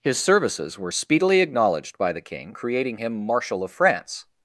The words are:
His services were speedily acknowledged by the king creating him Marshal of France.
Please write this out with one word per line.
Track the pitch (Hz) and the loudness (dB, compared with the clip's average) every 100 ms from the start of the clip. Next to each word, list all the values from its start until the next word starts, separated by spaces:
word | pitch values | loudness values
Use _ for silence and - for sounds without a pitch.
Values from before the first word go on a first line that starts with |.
His | 143 127 | 0 0
services | - 202 123 - 76 - | 4 4 2 -4 -10 -8
were | 90 | -6
speedily | - - 156 185 190 | -6 0 2 4 4
acknowledged | 170 123 107 78 - - | 2 2 2 2 -4 -2
by | 92 | -2
the | 80 | -2
king | - 76 73 | -10 -14 -14
creating | - 120 123 131 107 | -10 -4 -2 -2 -4
him | 113 113 | -6 -4
Marshal | 104 120 - 98 | 0 -2 0 -4
of | 92 | -6
France. | - 180 90 - - - _ | 0 0 0 -6 -16 -18 _